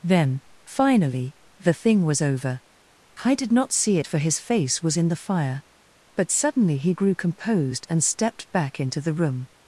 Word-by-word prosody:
Then, 160 -7 +2 0.2
finally, 160 - +1 0.2
the 175 -3 +3
thing 215 +2 +3
was 150 -3 +1
over! 130 -3 -2 0.6
I 255 +4 +4
did 260 -4 -4
not 255 +2 +3
see 200 -6 +3
it 150 - -1
for 165 - -3
his 155 0 +1
face 185 - 0
was 160 -1 +1
in 170 0 +2
the 170 - -1
fire. 145 -9 -3 0.5
But - - 0
suddenly 255 - +3
he 180 +7 0
grew 195 +2 +1
composed 165 - -2
and 165 -1 +1
stepped 225 - 0
back 155 -7 -2
into 140 +2 -3
the 160 +2 -3
room. 135 -6 -3
165 Hz, 180 wpm, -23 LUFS, 140-205 Hz, 0.6 s, I